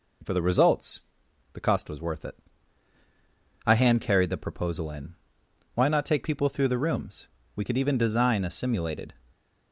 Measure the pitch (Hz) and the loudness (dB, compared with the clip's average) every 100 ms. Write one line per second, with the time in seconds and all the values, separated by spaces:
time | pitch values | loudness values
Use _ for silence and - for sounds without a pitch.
0 | _ _ - 90 87 92 170 95 - - | _ _ -2 0 2 4 4 4 -4 -10
1 | _ _ _ _ _ - - 98 - 76 | _ _ _ _ _ -4 0 0 -2 -6
2 | 82 78 - - _ _ _ _ _ _ | -4 -4 -8 -12 _ _ _ _ _ _
3 | _ _ _ _ _ _ - 113 127 117 | _ _ _ _ _ _ 2 4 4 2
4 | - 98 90 92 - - 87 87 80 73 | 2 2 2 -2 -6 -4 -4 -2 -6 -8
5 | 76 - _ _ _ _ _ - 135 151 | -12 -16 _ _ _ _ _ 0 0 0
6 | - 151 - 147 143 - 135 120 156 113 | 0 -2 0 -2 -2 0 0 0 0 -2
7 | 101 - - _ _ - 101 127 139 131 | -4 -8 -10 _ _ -6 -2 0 0 2
8 | 113 110 123 107 90 - 127 107 82 78 | 2 2 2 0 0 -2 0 0 -2 -4
9 | - - _ _ _ _ _ | -8 -14 _ _ _ _ _